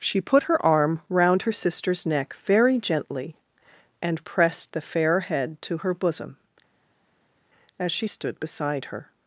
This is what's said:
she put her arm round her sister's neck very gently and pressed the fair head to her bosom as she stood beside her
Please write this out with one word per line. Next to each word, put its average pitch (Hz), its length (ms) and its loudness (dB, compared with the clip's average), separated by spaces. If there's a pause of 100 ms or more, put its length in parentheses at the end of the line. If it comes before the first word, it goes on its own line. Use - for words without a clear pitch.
she - 160 -2
put 269 260 2
her - 200 0
arm 156 460 4
round 180 320 4
her 226 100 0
sister's - 540 -2
neck 147 280 -2 (120)
very 247 320 4
gently 151 580 -4 (640)
and 170 240 -4
pressed - 480 0
the 156 80 -4
fair 165 400 0
head 156 400 -4
to - 180 -6
her 185 140 -2
bosom 175 460 -4 (1400)
as 180 120 -2
she - 160 -4
stood - 360 -6
beside 147 460 -4
her - 260 -12 (140)